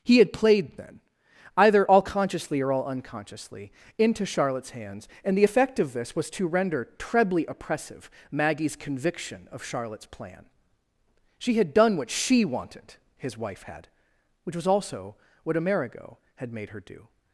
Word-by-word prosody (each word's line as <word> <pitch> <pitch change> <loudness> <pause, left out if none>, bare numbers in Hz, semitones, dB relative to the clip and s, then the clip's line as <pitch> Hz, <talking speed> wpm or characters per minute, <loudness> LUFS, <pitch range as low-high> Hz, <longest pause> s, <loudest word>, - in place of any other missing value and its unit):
He 245 0 +7
had 220 - +7
played 210 -3 +3
then, - - -18 0.6
either 205 0 +7
all 195 0 +8
consciously 185 -7 -3
or 135 0 -1
all 130 0 -1
unconsciously, 105 -6 -12 0.3
into 220 -2 +2
Charlotte's 130 -6 -2
hands; 105 -4 -14 0.2
and 195 -1 0
the 205 - +3
effect 255 +5 +3
of 155 -10 -1
this 120 -2 -8
was 160 -2 -3
to 185 - -3
render 175 -8 -2
trebly 190 -9 +1
oppressive - - -9 0.2
Maggie's 150 +1 -1
conviction 155 +3 -6
of - - -14
Charlotte's - - -9
plan. - - -17 0.9
She 245 -2 -1
had 210 -10 +1
done 220 -2 +6
what - - -6
she 250 -4 +3
wanted, - - -9 0.2
his - - -9
wife - - -10
had - - -17 0.5
which 180 -3 -9
was 170 +2 -6
also 190 - -1 0.3
what 160 0 -2
Amerigo 170 - -4 0.2
had 120 -2 -12
made 105 -3 -10
her 105 -1 -14
do. - - -21
170 Hz, 160 wpm, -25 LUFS, 130-200 Hz, 0.9 s, all